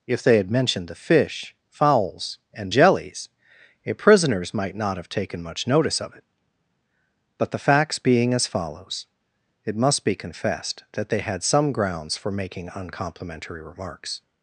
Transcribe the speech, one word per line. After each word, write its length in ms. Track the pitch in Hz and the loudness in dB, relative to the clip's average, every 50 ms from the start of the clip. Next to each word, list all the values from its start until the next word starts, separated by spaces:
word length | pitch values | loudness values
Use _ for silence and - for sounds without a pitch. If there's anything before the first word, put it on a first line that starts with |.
| _ | _
If 160 | - 123 113 - | -2 -4 2 6
they 140 | 135 117 | 6 6
had 140 | 107 95 92 | 6 4 2
mentioned 360 | 113 131 131 - - 98 87 | 0 0 2 0 -2 -2 -6
the 80 | 82 85 | -8 -12
fish, 600 | - - - 170 147 101 - - - - - _ _ _ _ | -14 2 4 6 6 6 2 -4 -12 -14 -14 _ _ _ _
fowls, 720 | _ - 151 147 143 117 98 85 - 87 - - - _ _ _ - | _ 2 4 4 4 4 2 0 -6 -10 -12 -12 -12 _ _ _ -12
and 200 | - 104 92 | -10 -8 0
jellies, 580 | 101 127 160 190 156 87 78 87 - - - _ _ _ _ _ _ - - _ _ _ _ | 4 6 6 6 6 2 -4 -10 -14 -14 -16 _ _ _ _ _ _ -20 -20 _ _ _ _
a 80 | 117 | -8
prisoners 640 | 107 - - 208 214 196 170 143 110 92 87 - - | -8 4 6 8 8 8 6 2 0 0 -4 -4 -4
might 200 | 110 98 92 85 | -4 -4 -4 -4
not 220 | 104 110 101 95 | -4 -4 -4 -4
have 120 | 90 85 - | -6 -8 -6
taken 340 | - 110 95 - - 90 | -6 -6 -4 -4 -8 -10
much 240 | 85 82 80 - - | -10 -10 -10 -8 -2
notice 340 | 120 131 160 151 - - - | 2 2 2 2 2 -2 -4
of 140 | 107 - - | -6 -10 -14
it, 100 | - _ _ _ _ _ _ _ _ _ _ _ _ _ _ _ _ _ _ _ _ _ _ _ | -20 _ _ _ _ _ _ _ _ _ _ _ _ _ _ _ _ _ _ _ _ _ _ _
but 140 | _ 113 - | _ -4 -4
the 80 | - 117 | -4 -2
facts 400 | - - 143 143 156 - - - | 2 4 4 4 2 0 -6 -2
being 340 | - 131 123 120 120 123 | 2 4 4 4 4 2
as 140 | 123 123 - | 0 -2 -2
follows, 600 | - - 101 85 78 76 87 95 - - - - _ _ _ _ _ _ _ _ _ _ _ _ | -2 -4 -6 -6 -6 -10 -14 -14 -12 -12 -12 -12 _ _ _ _ _ _ _ _ _ _ _ _
it 120 | - 101 | -6 -2
must 280 | 107 123 139 139 - _ | 0 0 0 0 0 _
be 100 | 113 95 | -2 -2
confessed 680 | - - 87 80 - - 110 87 78 - - - - _ _ | -2 -6 -12 -10 -6 -4 -4 -4 -4 -8 -10 -12 -12 _ _
that 160 | - 107 107 - | -8 -8 -4 -2
they 100 | 117 104 | -4 -4
had 240 | 92 113 98 90 | -2 -4 -6 -4
some 300 | - - - 147 151 147 | -2 0 0 2 2 0
grounds 440 | 127 120 101 95 87 82 78 78 - | 0 -2 -2 -2 -2 -6 -6 -8 -10
for 140 | - - 104 | -6 -6 -6
making 400 | 98 98 95 92 - 95 87 87 - | -4 -4 -6 -6 -8 -12 -12 -10 -10
uncomplimentary 880 | 98 92 85 82 - 95 85 - - 92 87 80 78 - - 87 80 | -10 -12 -10 -8 -8 -8 -8 -8 -10 -12 -10 -10 -12 -12 -12 -12 -14
remarks. 580 | 78 80 80 90 95 87 71 - - - - - _ _ _ _ | -14 -14 -14 -12 -12 -12 -12 -12 -12 -12 -12 -12 _ _ _ _